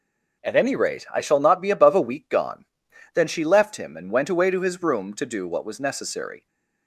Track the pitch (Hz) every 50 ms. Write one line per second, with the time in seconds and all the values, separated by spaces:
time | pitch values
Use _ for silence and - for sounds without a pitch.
0 | _ _ _ _ _ _ _ _ - 98 110 143 190 262 254 131 101 78 71 62
1 | - - - - - - 156 143 143 156 185 175 180 202 196 160 151 147 151 196
2 | 143 117 127 156 _ _ 120 95 73 62 - _ _ _ _ _ _ _ _ -
3 | - _ _ 170 160 156 - 175 156 156 190 208 208 208 - - 98 71 76 80
4 | 87 92 101 127 147 175 185 170 185 190 185 185 180 185 180 180 170 160 131 104
5 | 95 98 104 - 143 123 113 101 92 85 85 78 69 104 107 - 135 139 - -
6 | 104 - - - - 50 - - _ _ _ _ _ _ _ _ _